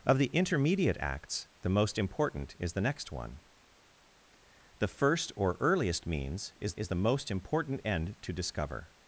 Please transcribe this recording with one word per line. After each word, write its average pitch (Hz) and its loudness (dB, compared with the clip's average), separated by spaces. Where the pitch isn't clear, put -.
Of 135 6
the 147 2
intermediate 165 4
acts, - -6
the - -2
most 104 4
important 98 -2
is 87 -2
the - -2
next 127 -2
one. 60 -10
The 104 2
first 151 2
or 92 2
earliest 135 2
means 76 -4
is 101 -4
is - -6
the - -2
most 110 0
important 135 -4
end 95 -2
to - -8
discover. 76 -6